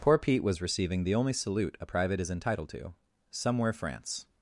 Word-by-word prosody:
Poor 150 +2 +8
Pete 135 -4 +3
was 95 -4 0
receiving 90 +1 0
the 95 +3 +2
only 125 +5 +3
salute 110 -5 -1
a - - -9
Private 95 +2 0
is 90 - -3
entitled 85 -2 -3
to 90 - -11 0.4
"somewhere 120 -2 +1
France." 80 - -6
100 Hz, 190 wpm, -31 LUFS, 90-120 Hz, 0.4 s, Poor